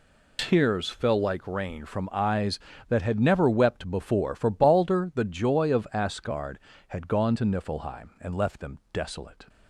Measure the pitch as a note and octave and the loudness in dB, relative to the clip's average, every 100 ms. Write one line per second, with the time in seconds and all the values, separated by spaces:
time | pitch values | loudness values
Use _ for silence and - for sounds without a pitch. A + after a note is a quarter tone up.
0 | _ _ _ - - F3 C3+ F#2+ E2+ - | _ _ _ -10 2 4 4 0 -4 -2
1 | A#2+ G#2+ G2+ F#2+ - F#2+ F#2+ D#2 D2+ G2+ | 0 2 2 -2 -4 -4 -4 -8 -8 -6
2 | F#2+ G2 G#2 G#2+ G2+ - - - - A#2 | -4 0 0 2 0 -4 -12 -20 -2 0
3 | G2 G#2+ C3 F#3+ D3 A2 B2 - F2 F#2+ | 0 2 2 4 2 4 2 2 -6 -6
4 | - G#2+ C#2+ C#2 A#2 G2 C#3 F3 F3+ F#3 | 0 0 0 -2 -2 4 6 6 2 0
5 | F3+ - A2 E2+ B2+ D3 D#3 B2+ G#2+ G#2+ | 0 -2 -4 0 0 2 2 0 0 -4
6 | G2+ - - D2 C#2+ - - - _ F#2 | -4 -4 -8 -6 -8 -12 -20 -20 _ -10
7 | E2+ G#2+ A2+ A2+ G#2+ F#2+ - D2+ D2 - | -2 0 2 2 0 0 -4 -6 -8 -12
8 | - _ F#2 F2+ G2+ - C#2+ D#2 _ G2 | -18 _ -8 -2 -4 -4 -14 -14 _ -6
9 | D2+ - C2+ - - _ | -6 -8 -14 -20 -20 _